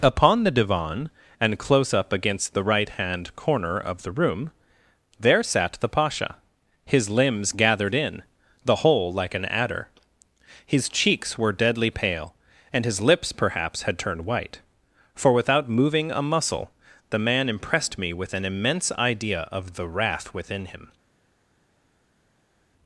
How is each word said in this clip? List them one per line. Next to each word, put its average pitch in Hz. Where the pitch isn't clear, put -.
Upon 175
the 190
divan, 101
and 107
close 135
up 98
against 101
the 101
right 104
hand 90
corner 101
of 90
the 95
room, 127
there 175
sat -
the 120
Pasha, -
his 123
limbs 107
gathered 104
in, 127
the 123
whole 107
like 92
an 95
adder. 101
His -
cheeks -
were 110
deadly 113
pale, 85
and 123
his 113
lips 151
perhaps 85
had 92
turned 85
white, 110
for 131
without 131
moving 151
a -
muscle 147
the 113
man 123
impressed 120
me 90
with 90
an 95
immense 104
idea 107
of 92
the 87
wrath 90
within 98
him. -